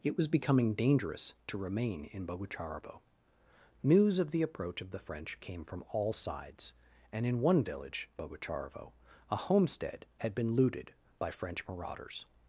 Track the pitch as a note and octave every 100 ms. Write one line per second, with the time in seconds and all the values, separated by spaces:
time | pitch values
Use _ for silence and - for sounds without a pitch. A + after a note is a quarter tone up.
0 | D3+ - D3+ D#3 - C3 A#2 G#2+ A#2+ C#3+
1 | F#2 D2 - - - G2+ F#2+ G#2 A#2+ E2
2 | D2 G2+ F2 F2+ G2 - E2 D2+ - -
3 | _ _ _ _ _ - - _ C3 F3+
4 | G#3 F#3 D#3 E3 D#3 - F2 - F#2 F#2+
5 | - D#2 D#2+ - - F2 D#2 F2+ - A2
6 | G#2 A2 - C#2+ C#2+ - - _ _ -
7 | _ A2 A#2+ B2 C#3+ F#3 G2+ C#2+ C2+ -
8 | - - E2 D2+ - D2 C#2 - - _
9 | - - - - - G3+ F3+ - - -
10 | - _ A2+ G#2 A2+ A#2 C3 - - _
11 | _ _ E2 - F2+ E2 - F2 - -
12 | - - - _